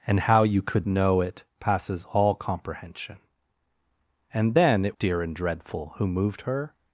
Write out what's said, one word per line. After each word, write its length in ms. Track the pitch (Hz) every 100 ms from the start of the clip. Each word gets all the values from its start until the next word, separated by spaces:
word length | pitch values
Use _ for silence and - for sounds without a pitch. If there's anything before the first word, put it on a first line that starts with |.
| -
And 140 | 101
how 220 | - 113
you 180 | 110 101
could 260 | - 107
know 360 | 92 95 95 92
it 220 | 90 - _ _
passes 460 | - 95 - 90
all 300 | - 104 104
comprehension.'' 840 | 95 - 92 - 82 - - - - _ _ _ _ _ _ _ _ _ _ _
And 220 | 113 110
then 300 | 139 170 104
it 120 | 98 -
dear 240 | 95 87
and 140 | 85 80
dreadful, 580 | 87 82 - 85 78 -
who 100 | 101
moved 360 | 90 101 98
her? 320 | - 135 147 _ _